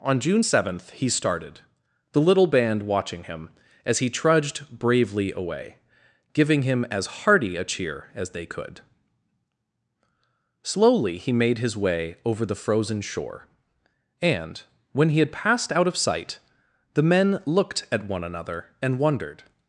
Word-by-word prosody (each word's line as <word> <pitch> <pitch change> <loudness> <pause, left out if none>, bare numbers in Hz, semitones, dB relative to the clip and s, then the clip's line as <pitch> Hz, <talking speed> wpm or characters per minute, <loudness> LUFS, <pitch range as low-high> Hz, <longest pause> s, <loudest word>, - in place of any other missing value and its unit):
On 135 -1 +2
June 195 - +3
seventh 90 - 0
he 130 - -3
started, - - -2 0.5
the 145 - +5
little 190 +3 +6
band 110 -10 +2
watching 100 -4 -3
him 80 -2 -12 0.3
as 120 -1 +1
he 130 - +1
trudged 145 -2 0
bravely 120 -5 +1
away, 90 -2 -8 0.6
giving 155 -1 +3
him 130 -2 0
as 100 -2 -5
hearty 195 - +4
a - - -5
cheer - - -6
as - - -7
they 85 -1 -10
could. - - -12 1.8
Slowly 220 - +3
he 125 +7 -3
made 120 0 +2
his 120 -2 -3
way 85 -4 -2
over 115 -1 -1
the 105 - -4
frozen 105 0 -1
shore, - - -9 0.7
and, - - -1 0.3
when 150 +5 +4
he 155 +1 +3
had 150 0 +2
passed 235 +3 +1
out 175 +2 +3
of 180 0 -2
sight, 180 - -1 0.5
the 145 - +3
men 185 +4 +4
looked 180 +6 0
at 105 -3 -2
one 95 -3 -5
another 85 0 -9
and 130 0 -1
wondered. 150 -4 -1
125 Hz, 150 wpm, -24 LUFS, 100-160 Hz, 1.8 s, little